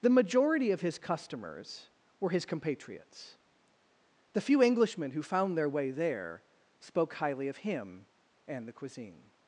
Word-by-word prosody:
The 245 - +6
majority 255 - +5
of 185 - -2
his 170 -3 -2
customers - - -8 0.3
were 190 -3 -1
his 180 -3 +1
compatriots. 155 -5 -8 1.0
The 210 - +1
few 275 +2 +6
Englishmen 225 - +3
who 155 - -4
found 185 +3 0
their 155 -2 +1
way 140 -2 -1
there 130 - -3 0.4
spoke 165 -2 -1
highly 140 -3 -2
of 140 0 -6
him 100 - -7 0.4
and 120 -2 -9
the - - -12
cuisine. 120 - -14
165 Hz, 145 wpm, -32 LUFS, 135-210 Hz, 1.0 s, The